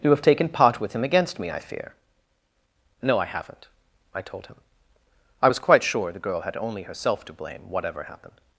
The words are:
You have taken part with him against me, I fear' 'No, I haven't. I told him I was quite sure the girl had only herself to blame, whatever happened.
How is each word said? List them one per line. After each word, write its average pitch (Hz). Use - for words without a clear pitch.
You 151
have 143
taken 160
part 120
with 104
him 117
against 170
me, 85
I 76
fear' -
'No, 127
I 90
haven't. -
I 98
told 98
him -
I 131
was 120
quite 156
sure 92
the 95
girl 90
had -
only 107
herself 98
to 82
blame, 78
whatever 85
happened. -